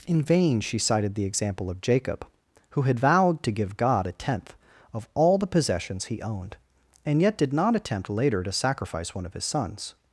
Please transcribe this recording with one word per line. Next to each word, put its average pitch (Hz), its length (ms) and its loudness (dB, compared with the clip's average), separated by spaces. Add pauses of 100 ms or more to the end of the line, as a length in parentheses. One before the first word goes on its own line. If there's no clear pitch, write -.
In 165 140 2
vain 160 400 4
she - 160 -4
cited 104 380 2
the 104 100 -2
example 98 440 -4
of 92 120 -8
Jacob, - 440 0 (460)
who 147 120 0
had 127 160 2
vowed 165 460 4
to 127 80 -2
give 101 260 -4
God 117 300 2
a 90 60 -4
tenth - 420 -6 (380)
of 107 220 -10
all 175 240 4
the 196 80 -2
possessions 98 580 -2
he - 180 -8
owned, 98 340 -8 (480)
and 151 160 4
yet 208 160 2
did 135 160 0
not 190 220 2
attempt 107 340 -4
later 107 340 0
to 95 100 -4
sacrifice 98 640 -4
one 90 100 -6
of 87 80 -12
his - 120 -10
sons. 107 500 -6 (180)